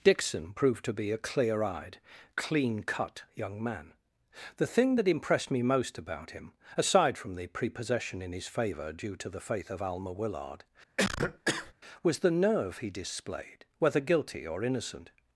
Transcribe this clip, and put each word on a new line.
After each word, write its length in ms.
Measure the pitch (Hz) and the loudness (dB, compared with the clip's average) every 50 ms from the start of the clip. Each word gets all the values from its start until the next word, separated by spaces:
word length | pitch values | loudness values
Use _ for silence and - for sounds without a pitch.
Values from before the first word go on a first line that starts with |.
| _ | _
Dixon 520 | 196 190 - - - - 95 78 87 101 | 6 6 6 0 -4 -4 -4 -6 -8 -2
proved 320 | - 139 135 117 - - | 2 4 4 4 2 -2
to 80 | - 107 | -4 -2
be 180 | 107 107 101 | -2 -2 -2
a 60 | 107 | -2
clear 440 | 110 - - - 147 123 110 110 107 | -2 -4 -2 2 2 2 4 4 2
eyed, 380 | 107 101 90 78 78 85 - - _ - - - - _ _ | 2 0 -2 -4 -8 -10 -16 -18 _ -20 -20 -20 -20 _ _
clean 480 | - - - 160 151 135 120 110 107 107 | -6 -2 2 2 4 4 4 0 0 -2
cut 400 | - - - 110 - _ - - _ _ | -4 -2 -2 -4 -4 _ -16 -18 _ _
young 280 | - 107 95 101 104 | -6 -6 -6 -4 -4
man. 320 | 113 120 110 85 78 80 - _ _ _ _ _ _ _ _ - - - - | -4 -4 -4 -4 -10 -14 -20 _ _ _ _ _ _ _ _ -18 -18 -16 -2
The 100 | - 160 | -2 -2
thing 300 | - - 233 254 262 262 | 4 6 4 6 6 4
that 140 | 240 202 190 | 4 4 4
impressed 420 | 170 147 - - 175 - - - | 2 2 4 2 2 2 4 0
me 120 | 135 123 | 0 2
most 360 | 120 123 135 131 117 - - - | 4 4 4 4 2 -2 -6 -10
about 320 | 82 98 82 71 - - | -8 -8 -8 -8 -8 -12
him, 220 | - 78 78 - _ _ _ - - | -12 -14 -14 -14 _ _ _ -6 -2
aside 420 | - - - - 190 165 139 113 - | 0 2 6 6 6 6 4 0 -2
from 160 | - 113 90 | -8 -8 -6
the 140 | 90 90 90 | -6 -8 -8
prepossession 760 | _ - - 113 - - 113 - 123 110 - - - 92 | _ -4 -4 -4 -4 -6 -2 0 0 0 0 -4 -8 -6
in 100 | 92 90 | -6 -6
his 140 | 87 92 - | -6 -8 -8
favour 460 | - - 127 117 104 85 73 73 78 | -4 -2 -2 -2 -2 -2 -4 -8 -8
due 240 | 78 82 - 107 95 | -8 -8 -8 -8 -8
to 140 | - - 104 | -8 -10 -10
the 100 | 92 92 | -10 -10
faith 300 | - - 117 101 85 - | -6 -4 -4 -4 -4 -8
of 120 | 98 90 | -6 -6
Alma 300 | 98 95 90 92 95 92 | -4 -4 -4 -4 -6 -6
Willard, 520 | 90 95 113 107 92 71 71 69 71 - - _ _ _ - _ _ - 196 - - - - - - - _ - - - - - - _ - - - - | -4 -4 -4 -4 -4 -6 -8 -10 -12 -14 -16 _ _ _ -20 _ _ 0 0 0 0 -2 -2 -2 -4 -4 _ -2 -2 -2 -8 -12 -18 _ -20 -20 -20 0
was 180 | - 175 151 - | 0 0 2 4
the 100 | - 180 | 2 2
nerve 480 | 165 170 185 214 226 175 110 92 85 - | 4 4 4 4 4 2 0 -2 -4 -6
he 100 | - 101 | -8 -6
displayed, 760 | 85 98 87 - - - _ - 87 71 71 - - _ - _ _ _ | -6 -6 -8 -8 -10 -8 _ -8 -8 -8 -10 -12 -18 _ -20 _ _ _
whether 220 | 165 147 - 151 | 2 4 4 2
guilty 460 | 139 147 175 156 - - - 73 67 | 4 4 2 2 2 -2 -8 -8 -6
or 160 | 80 80 92 | -4 -4 -2
innocent. 480 | 110 127 131 117 - - - 67 85 - _ _ _ _ _ | 0 0 0 0 -2 -6 -10 -12 -14 -18 _ _ _ _ _